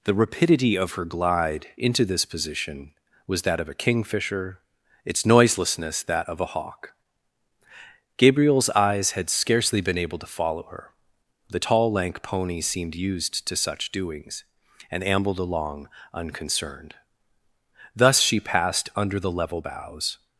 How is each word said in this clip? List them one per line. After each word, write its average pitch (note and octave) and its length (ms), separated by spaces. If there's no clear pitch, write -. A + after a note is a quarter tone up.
The G#2 120
rapidity B2+ 600
of F#2 180
her F2+ 120
glide E2+ 600
into B2 280
this F#2 200
position D2+ 680
was F#2 160
that E2+ 160
of D#2 100
a C#2+ 60
kingfisher, G2+ 840
its - 220
noiselessness A2 760
that E2 240
of E2 140
a E2+ 120
hawk. - 400
Gabriel's C#3 540
eyes G2+ 420
had F2+ 160
scarcely A2+ 520
been F2+ 180
able E2+ 220
to - 60
follow E2 440
her. - 200
The - 80
tall A2+ 320
lank F2+ 320
pony F2+ 380
seemed E2 340
used F2+ 540
to - 80
such - 340
doings, E2 540
and F2+ 140
ambled G2 380
along D2+ 480
unconcerned. D#2 800
Thus B2+ 240
she - 180
passed F2+ 560
under G2+ 240
the F#2 140
level E2+ 300
boughs. D#2 580